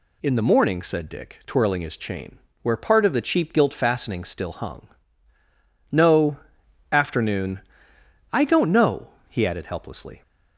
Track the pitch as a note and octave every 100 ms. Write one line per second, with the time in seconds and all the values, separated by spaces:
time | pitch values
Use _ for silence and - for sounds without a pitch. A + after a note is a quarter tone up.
0 | _ _ D3 B2 A2+ B3 B2 F2+ - F#2
1 | D#2+ - - - - C3+ G#2+ F#2 E2 -
2 | - E2+ - - _ _ A#2 A2+ - A3
3 | G#3 C3 - F3+ D#3 - C#3+ - A#2+ B2+
4 | - F2+ F2+ - F2+ - G2+ B1+ - _
5 | _ _ _ _ _ _ _ _ _ D3
6 | E3 D#3 D3+ C#3+ _ _ _ _ _ D3
7 | C#3 B2+ A2 G2+ F#2+ F#2+ _ _ _ _
8 | _ _ _ A#3+ C#4+ E4 F3+ G#3+ F3+ G2
9 | - _ _ - G2+ F2 - E2+ - -
10 | C2+ - _ _ _